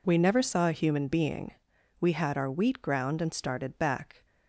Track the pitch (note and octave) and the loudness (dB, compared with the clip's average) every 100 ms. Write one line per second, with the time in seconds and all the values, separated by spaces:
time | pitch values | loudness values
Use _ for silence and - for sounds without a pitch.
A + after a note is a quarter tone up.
0 | - E3+ F3 A#3+ C4 F3+ E3+ D#3+ D#3 D3 | 4 4 6 4 2 2 0 2 0 0
1 | C#3+ E3 D3 - - - _ _ _ _ | 0 0 0 -2 -10 -14 _ _ _ _
2 | F3 D#3 D3+ C#3+ C3+ C#3 A#3 C4 - C#3 | 0 0 -2 -2 -4 0 -2 -2 -4 -2
3 | C3 D#3+ E3 - C#3 B2+ C3 - D#3 B2+ | -2 -2 -4 -4 -6 -4 -6 -4 -2 -2
4 | D3+ - _ _ | -8 -20 _ _